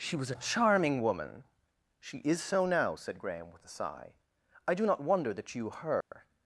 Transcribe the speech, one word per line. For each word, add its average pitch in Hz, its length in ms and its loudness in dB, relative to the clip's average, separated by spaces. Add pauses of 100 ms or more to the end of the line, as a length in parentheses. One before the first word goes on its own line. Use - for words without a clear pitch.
'She - 140 -4
was 131 160 -2
a 127 100 -4
charming 185 640 4
woman! 85 400 0 (560)
She - 260 -12
is 165 160 2
so 190 240 2
now!' 151 300 2
said 90 240 -8
Graham, 85 320 -6
with 85 120 -20
a - 80 -20
sigh. - 440 -8 (520)
'I 170 60 2
do 202 140 0
not 185 160 0
wonder 156 280 2
that 104 220 -8
you 113 160 -4
her.' - 560 -4 (200)